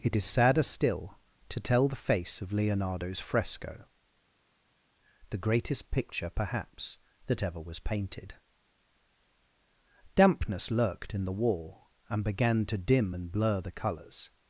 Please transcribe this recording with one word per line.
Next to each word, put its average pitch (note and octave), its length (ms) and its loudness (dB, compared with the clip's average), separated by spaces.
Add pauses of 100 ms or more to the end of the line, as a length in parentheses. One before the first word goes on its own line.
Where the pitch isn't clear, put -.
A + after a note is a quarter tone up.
It A2 140 0
is G#2+ 80 2
sadder C3 400 6
still F2+ 560 0 (300)
to - 100 -6
tell B2+ 300 4
the C#3 80 -4
face - 440 0
of F#2+ 120 -6
Leonardo's F#2+ 680 0
fresco, - 680 -2 (1400)
the G#2 80 -4
greatest A2+ 500 0
picture - 400 -4
perhaps - 720 -6 (260)
that A#2+ 160 -2
ever E2+ 180 -4
was E2 200 -8
painted. G2 560 -6 (1800)
Dampness F3+ 540 4
lurked A2+ 460 -2
in G2 100 -2
the F#2+ 80 -4
wall F#2+ 560 -4 (200)
and G#2 140 -2
began A2 440 0
to A2 100 -4
dim G2 380 2
and F2 180 -8
blur G#2 300 0
the F2+ 100 -8
colours. - 600 -8 (180)